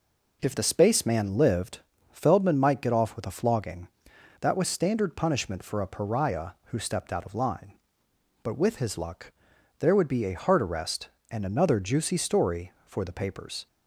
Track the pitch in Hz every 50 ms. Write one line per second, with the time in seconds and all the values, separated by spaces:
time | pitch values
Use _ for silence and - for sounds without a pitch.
0 | _ _ _ _ _ _ _ _ - 135 - - 104 - - - 165 220 220 -
1 | - 117 117 113 104 98 95 113 156 131 92 87 92 - - - _ _ _ _
2 | _ _ _ - - - 175 202 190 185 156 135 135 143 143 - - 127 117 113
3 | 113 104 - - - 98 - - - 120 117 110 101 - 85 87 92 - _ _
4 | _ - - - - - - _ - 139 - 185 180 - - - 165 185 226 214
5 | 208 170 - - - 165 147 117 - - 98 90 - - - 104 95 - - -
6 | 104 101 113 131 151 135 92 80 80 90 - _ _ - - 110 - - 113 95
7 | - - 95 87 - 92 98 110 131 120 87 - - 101 - _ _ _ _ _
8 | _ _ _ _ _ _ _ _ _ 113 110 123 170 226 226 - 135 104 - 85
9 | 85 85 87 _ - - _ _ _ _ _ _ _ _ _ _ - 151 196 208
10 | 170 131 131 120 107 92 90 - - - 190 170 110 85 85 80 80 - - -
11 | - - _ _ _ _ - 107 98 92 104 135 190 - 127 104 92 95 127 156
12 | 156 - 190 165 - - - 202 147 92 85 85 90 - _ _ _ _ - 113
13 | 95 90 90 - 98 98 - - - - - - - _ _ _ _